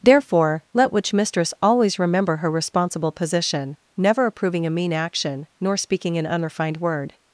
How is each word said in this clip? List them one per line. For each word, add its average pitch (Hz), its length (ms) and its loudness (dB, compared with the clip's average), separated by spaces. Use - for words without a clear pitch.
Therefore, 170 600 4
let 254 180 2
which - 220 -2
mistress 202 480 0
always 214 380 2
remember 180 380 0
her 165 120 -2
responsible 160 600 -2
position, 156 680 -4
never 214 300 2
approving 180 400 -2
a 160 60 -2
mean 170 220 -2
action, 156 540 -6
nor 196 160 -2
speaking 175 400 -4
an 160 100 -2
unrefined 160 520 -4
word. 160 360 -4